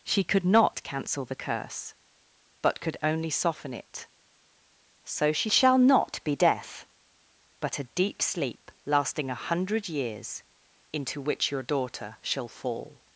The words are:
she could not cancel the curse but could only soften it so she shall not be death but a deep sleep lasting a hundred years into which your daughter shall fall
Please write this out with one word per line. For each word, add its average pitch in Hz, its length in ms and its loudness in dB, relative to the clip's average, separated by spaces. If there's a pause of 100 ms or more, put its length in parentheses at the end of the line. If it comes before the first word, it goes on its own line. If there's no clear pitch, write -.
she - 200 0
could 185 220 2
not 202 380 4
cancel 135 420 -4
the 123 100 -6
curse - 580 -6 (680)
but - 200 2
could - 220 -4
only 160 260 0
soften 151 440 -2
it - 340 -14 (960)
so - 280 0
she - 200 -2
shall 262 260 6
not 254 460 6
be 147 120 0
death 135 500 2 (720)
but 147 200 -4
a 135 40 -6
deep - 380 -2
sleep - 500 -4 (140)
lasting 143 440 0
a 127 40 -4
hundred 185 540 -2
years 120 540 -6 (500)
into 143 300 -6
which - 300 -2
your 135 100 -4
daughter 123 600 -4
shall 123 260 -6
fall 120 540 -6 (140)